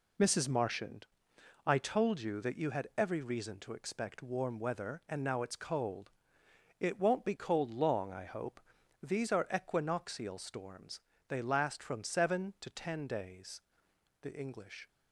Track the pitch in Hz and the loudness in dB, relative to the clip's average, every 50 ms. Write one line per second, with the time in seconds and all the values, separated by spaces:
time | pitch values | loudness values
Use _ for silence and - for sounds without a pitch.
0 | _ _ _ - 202 190 - 180 131 135 131 120 120 110 - - 110 107 - 104 | _ _ _ 4 4 6 6 4 2 4 4 4 4 4 2 -4 -6 -8 -10 -14
1 | - _ _ _ _ _ _ - - - - _ _ 160 165 - - - - 214 | -16 _ _ _ _ _ _ -20 -20 -20 -20 _ _ 4 4 4 4 2 2 4
2 | 226 233 220 147 110 110 104 104 104 123 - - 156 147 131 143 131 - _ - | 4 4 2 0 -2 -2 -2 0 0 -2 -2 0 -2 -2 -2 -2 -4 -2 _ 0
3 | 208 180 180 160 135 120 123 117 101 110 101 95 - - 113 110 - - - - | 2 2 2 -2 -2 -2 -2 -2 -2 -4 -8 -10 -10 -10 -10 -8 -8 -10 -6 -6
4 | 113 101 - - 131 123 123 127 131 127 120 110 110 123 120 107 101 101 135 170 | -6 -6 -6 -12 -8 -4 -2 0 0 -2 -2 -2 -2 -2 -2 -2 -4 -6 -6 -8
5 | _ - 156 147 135 135 131 123 120 - - - - - 165 147 123 104 92 98 | _ -6 -4 -2 0 0 0 0 -2 -2 -6 -10 -4 -2 0 0 0 -2 -4 -6
6 | 98 - _ _ _ _ _ _ _ _ - _ _ _ _ _ - 175 - - | -12 -16 _ _ _ _ _ _ _ _ -20 _ _ _ _ _ -2 -2 0 4
7 | 185 214 247 269 - 214 196 - - - 175 160 143 117 110 117 151 160 131 104 | 4 4 4 4 2 -4 -4 -2 2 4 4 4 4 2 2 2 4 4 4 2
8 | 95 98 92 92 92 95 - 113 120 131 _ - _ _ _ _ _ _ _ _ | 0 -2 -6 -8 -10 -8 -6 -6 -6 -6 _ -12 _ _ _ _ _ _ _ _
9 | - 135 185 214 233 220 220 175 - - 190 180 - - - 170 151 156 170 175 | -2 0 0 0 2 4 4 2 2 2 0 -2 -2 0 0 0 2 2 -2 -2
10 | - - - - 117 101 92 95 - - - 107 95 95 95 92 - - - - | -2 -6 -8 -6 -6 -6 -6 -6 -10 -10 -10 -10 -10 -10 -14 -16 -14 -14 -14 -14
11 | _ _ _ _ _ _ 139 127 117 120 135 139 147 147 - - - - 139 110 | _ _ _ _ _ _ -4 -2 2 2 4 4 4 2 -2 -8 -6 -6 -6 -4
12 | 107 - - 180 170 165 180 180 190 196 - _ - 120 _ - - 170 165 156 | -4 -2 4 4 4 4 4 0 -2 -4 -8 _ -14 -12 _ -6 -4 -4 -4 -2
13 | 147 127 127 104 95 92 92 92 95 - - - _ _ _ _ _ _ _ _ | -2 -2 -2 -4 -4 -6 -12 -14 -14 -14 -14 -16 _ _ _ _ _ _ _ _
14 | _ _ _ _ - 139 - - 139 135 120 113 98 98 - - - _ _ _ | _ _ _ _ -12 -10 -8 -6 -8 -8 -8 -10 -14 -14 -14 -16 -16 _ _ _
15 | _ _ | _ _